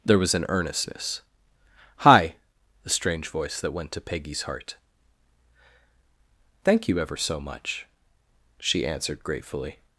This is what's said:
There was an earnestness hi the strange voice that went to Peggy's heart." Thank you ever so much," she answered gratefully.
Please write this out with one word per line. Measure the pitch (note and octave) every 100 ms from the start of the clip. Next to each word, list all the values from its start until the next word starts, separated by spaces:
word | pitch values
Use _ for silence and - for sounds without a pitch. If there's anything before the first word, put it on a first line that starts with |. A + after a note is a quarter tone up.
There | - G2+
was | F#2
an | F2 -
earnestness | F#2 E2 - - - - - _ _ _ _ _ - - -
hi | D3 A#2+ E2 - _ _ _ _
the | -
strange | - F2+ E2 D#2
voice | E2 D2 -
that | D#2+
went | D#2 D2+
to | E2+
Peggy's | - F2 D2+ D2
heart." | - C#2 - - _ _ _ _ _ _ _ _ - - _ _ _ _ _ _ _ _
Thank | - A3 -
you | F2
ever | D#2
so | C#2+ - D2+
much," | C#2 B1+ - - - _ _ _ _ _ _ _
she | - F2+ B1+
answered | D2+ - C#2+
gratefully. | - C#2+ - D2 D2 - _